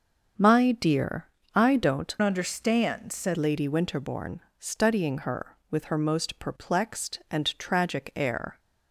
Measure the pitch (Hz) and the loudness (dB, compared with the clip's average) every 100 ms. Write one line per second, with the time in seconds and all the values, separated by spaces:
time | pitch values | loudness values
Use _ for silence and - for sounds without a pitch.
0 | _ _ _ - 202 233 247 233 160 139 | _ _ _ 4 6 8 4 2 2 2
1 | - - - _ _ 196 240 269 160 135 | 0 -6 -10 _ _ 2 4 4 2 0
2 | 165 - 202 180 175 - 214 233 196 117 | -6 -2 0 0 -4 -4 0 2 0 -4
3 | - - 190 170 151 151 143 156 175 139 | -10 -6 -4 0 0 0 0 0 -2 -4
4 | 139 120 82 - _ _ - - 220 226 | -6 -8 -8 -12 _ _ -12 2 2 2
5 | 156 135 139 123 - _ _ 156 - 156 | -2 -2 -6 -6 -10 _ _ -6 -2 -2
6 | 151 160 - - - - - 180 220 - | 0 0 -4 -8 -10 -10 -2 -2 -2 -8
7 | - - - 156 143 - - 185 180 139 | -10 -12 -8 -4 -4 -6 -2 0 0 -4
8 | - - 139 117 - - _ _ _ | -8 -4 -4 -4 -8 -14 _ _ _